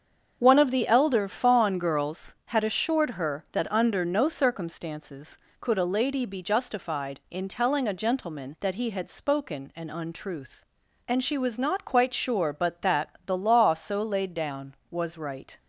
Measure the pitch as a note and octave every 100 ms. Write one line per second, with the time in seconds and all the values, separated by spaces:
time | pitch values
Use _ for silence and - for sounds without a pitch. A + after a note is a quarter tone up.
0 | _ _ _ _ B3 C4+ C#4 B3+ - A#3+
1 | D4+ A#3+ G3 - B3 B3 G#3 F#3 F3 D3+
2 | D3 D#3+ - - - A3+ G#3+ - - D#4+
3 | D4+ F3+ D#3+ C#3+ _ F#3+ D#3+ G#3+ A#3 G3+
4 | F3 F#3+ D4+ - B3+ A#3+ E3+ - E3 D3+
5 | - C#3 D3 - _ _ - G3+ F3+ G3+
6 | C4 C4+ A#3+ F#3+ F3+ G#3+ B3 F#3 - D3
7 | C#3 C#3 _ F#3 F#3+ - A#3+ C#4+ A#3+ F#3
8 | A3 C4 F3+ D3+ C3 D#3 G3 F#3 A#3+ F#3+
9 | F3 - - D4 C#4+ C#3+ C#3 - D#3+ D#3
10 | E3 E3 G3 E3 C3 - _ _ _ _
11 | - B3+ B3+ C#4+ B3+ A3 C4+ F#4+ - B3
12 | B3+ - - A3 D#3+ D3 F3 - F#3+ D3+
13 | - _ - F#3 G#3 A#3+ G3+ D#3+ - G3+
14 | A3 G3 F#3+ E3 D3+ C#3 C3+ - _ E3+
15 | E3+ E3 D3 C3+ - -